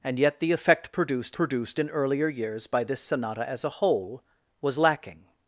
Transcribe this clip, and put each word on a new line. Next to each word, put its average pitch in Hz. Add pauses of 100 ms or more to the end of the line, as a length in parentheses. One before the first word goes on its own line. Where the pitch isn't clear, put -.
And 131
yet 143
the 165
effect -
produced 135
produced 131
in 151
earlier 143
years 113
by 120
this 123
sonata 117
as 135
a 151
whole 123 (380)
was 139
lacking. 139 (220)